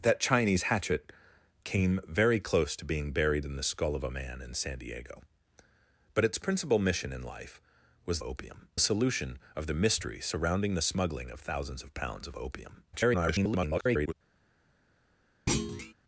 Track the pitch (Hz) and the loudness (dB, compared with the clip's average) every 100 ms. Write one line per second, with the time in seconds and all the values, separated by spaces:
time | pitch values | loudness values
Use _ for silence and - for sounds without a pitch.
0 | 117 110 - 123 110 92 - 110 - 82 | 4 4 4 4 6 4 4 0 2 -2
1 | - - - - _ _ - 101 92 95 | -4 -20 -20 -20 _ _ -2 2 4 2
2 | - 80 113 117 - 90 76 - 73 78 | 0 2 4 2 2 2 2 -4 -4 -4
3 | 71 65 78 76 71 67 - - 80 73 | -2 0 2 2 -2 -4 -4 -2 -2 -2
4 | 67 67 64 65 64 65 76 64 60 58 | -4 -6 -8 -10 -8 -6 -6 -6 -10 -12
5 | 60 - - _ _ - _ _ _ _ | -12 -18 -20 _ _ -20 _ _ _ _
6 | _ - 107 - - 190 151 110 95 85 | _ 2 2 2 0 0 4 4 4 2
7 | 65 64 60 - - - _ _ _ _ | -4 -6 -8 -10 -14 -18 _ _ _ _
8 | - 82 - 67 - - - - - 104 | -4 -4 -4 -8 -12 -18 -8 0 2 4
9 | 127 - 67 62 - - 78 76 110 - | 2 0 -6 -10 -12 -8 -4 2 2 2
10 | - 58 - 80 113 95 101 90 - 92 | -2 -8 -6 -2 0 2 0 0 0 0
11 | 90 67 62 58 - 71 71 65 - - | 0 -2 -8 -10 -6 -6 -6 -8 -10 -8
12 | 65 50 - - 64 - - - _ - | -6 -8 -12 -8 -10 -10 -16 -20 _ 0
13 | 117 104 82 87 98 110 80 78 127 117 | 2 4 2 2 2 2 0 0 2 2
14 | 73 - _ _ _ _ _ _ _ _ | 0 -4 _ _ _ _ _ _ _ _
15 | _ _ _ _ - - - - - - | _ _ _ _ 0 0 0 -8 -12 -18